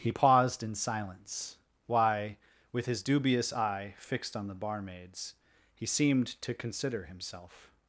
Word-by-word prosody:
He 115 Hz, -, 0 dB
paused 125 Hz, -2 st, +6 dB
in 110 Hz, -1 st, -5 dB
silence 100 Hz, -2 st, -4 dB, 0.3 s
why, 105 Hz, -3 st, +3 dB, 0.3 s
with 120 Hz, 0 st, -2 dB
his 120 Hz, -3 st, -1 dB
dubious 135 Hz, -3 st, +3 dB
eye 100 Hz, -2 st, -2 dB
fixed 130 Hz, -2 st, -5 dB
on 105 Hz, -3 st, -5 dB
the -, -, -9 dB
barmaids, 95 Hz, -3 st, -8 dB, 0.4 s
he 115 Hz, -, -9 dB
seemed 135 Hz, -1 st, +4 dB
to 125 Hz, -, -3 dB
consider 115 Hz, -2 st, -4 dB
himself. 90 Hz, 0 st, -12 dB
110 Hz, 135 wpm, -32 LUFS, 100-125 Hz, 0.4 s, paused